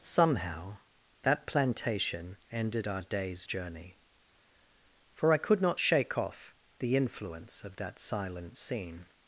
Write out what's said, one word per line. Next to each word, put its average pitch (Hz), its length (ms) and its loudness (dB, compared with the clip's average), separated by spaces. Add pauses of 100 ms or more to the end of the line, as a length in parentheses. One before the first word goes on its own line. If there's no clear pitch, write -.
Somehow 92 720 2 (440)
that 143 240 2
plantation 107 920 0 (140)
ended 113 360 0
our 95 160 -2
day's 95 420 -4
journey; 87 540 -8 (1160)
for 160 200 4
I 151 60 6
could 202 220 2
not 180 200 2
shake - 400 2
off - 360 -6 (260)
the 123 180 2
influence 92 680 -4
of 95 140 -10
that 92 200 -6
silent 90 600 -6
scene. 87 500 -6 (220)